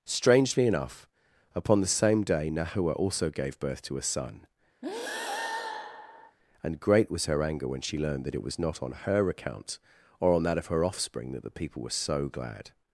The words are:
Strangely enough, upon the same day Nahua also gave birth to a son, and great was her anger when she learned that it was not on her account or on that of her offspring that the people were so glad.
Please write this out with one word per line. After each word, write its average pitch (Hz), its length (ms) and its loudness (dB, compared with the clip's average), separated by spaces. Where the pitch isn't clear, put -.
Strangely 127 600 6
enough, 76 420 0
upon 101 280 6
the 92 60 2
same 107 360 4
day 78 260 2
Nahua 82 480 0
also 90 340 0
gave 69 300 -6
birth 67 220 -4
to 67 160 -6
a 65 40 -6
son, 60 440 -6
and 80 160 -4
great 104 320 4
was 82 160 -4
her 76 160 2
anger 76 240 -2
when 65 140 -6
she - 160 -6
learned 73 280 -2
that 71 100 -4
it 55 80 -4
was 65 160 -6
not 80 220 -2
on 64 100 -6
her 98 380 0
account - 500 -8
or 90 140 6
on 82 100 4
that 82 140 2
of 80 100 -4
her 82 160 2
offspring 64 480 -4
that 65 120 -8
the - 80 -10
people 78 300 -8
were 60 80 -8
so 71 380 -2
glad. 58 440 -10